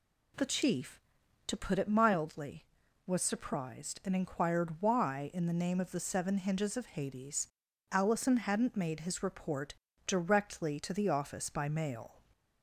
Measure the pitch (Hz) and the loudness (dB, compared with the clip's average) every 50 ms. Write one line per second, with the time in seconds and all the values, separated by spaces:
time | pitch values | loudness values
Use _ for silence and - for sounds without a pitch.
0 | _ _ _ _ _ _ _ - 277 - - - - 277 185 127 - - - - | _ _ _ _ _ _ _ -4 -2 0 0 2 2 2 2 2 -2 -8 -14 -20
1 | _ _ _ _ _ _ _ _ _ - - - - - 196 185 - 202 214 220 | _ _ _ _ _ _ _ _ _ -6 -6 -4 0 0 2 2 2 4 4 6
2 | 226 220 196 170 156 160 - - 147 131 - 160 - _ _ _ _ _ _ _ | 6 6 6 4 0 -2 -6 -8 -10 -8 -10 -14 -18 _ _ _ _ _ _ _
3 | _ - 185 170 - - - - - - 180 147 131 127 117 123 - - - - | _ -2 0 2 2 0 0 -2 -4 -4 -4 -4 -4 -6 -10 -10 -10 -10 -10 -6
4 | - 196 185 185 185 - - - 180 170 170 170 175 165 160 160 208 214 233 254 | -4 -2 0 0 -2 -2 0 0 2 4 4 2 2 0 -2 0 2 2 4 4
5 | 202 139 135 139 147 143 - 185 170 170 170 170 175 175 180 185 180 - - 175 | 2 0 0 -4 -6 -6 -2 0 0 2 2 0 0 0 0 0 -2 -2 -4 -6
6 | - - - 185 175 190 196 196 180 202 190 185 208 202 - 247 233 - - - | -4 0 0 0 0 2 0 0 0 0 0 0 0 -2 -2 -6 -8 -6 -6 -6
7 | 143 135 131 127 131 143 - - - - _ _ _ _ _ _ _ _ - 190 | -6 -6 -6 -10 -12 -6 -6 -6 -6 -6 _ _ _ _ _ _ _ _ 0 2
8 | 196 208 226 214 - 269 254 233 196 208 202 214 247 254 - 208 175 160 160 151 | 4 4 2 2 4 2 2 2 2 0 2 2 2 0 0 0 -2 -2 -2 -4
9 | 160 185 180 - - 185 - - - - 151 135 143 - - _ _ _ _ _ | -4 -6 -4 -2 -4 -6 -6 -6 -4 -4 -4 -4 -4 -8 -12 _ _ _ _ _
10 | _ - 202 180 170 170 208 208 202 - - - 175 156 147 - - - 180 202 | _ 0 0 0 4 6 4 4 4 0 -8 -4 -2 -2 -2 -4 -4 -4 -2 0
11 | 208 185 151 143 143 - - - - - - 160 147 147 151 160 160 147 120 113 | 2 2 2 2 0 -4 -8 -8 -8 -6 -4 -4 -2 -2 -2 -2 -2 -2 -4 -8
12 | 113 - - - _ _ _ _ _ _ _ _ | -10 -14 -18 -20 _ _ _ _ _ _ _ _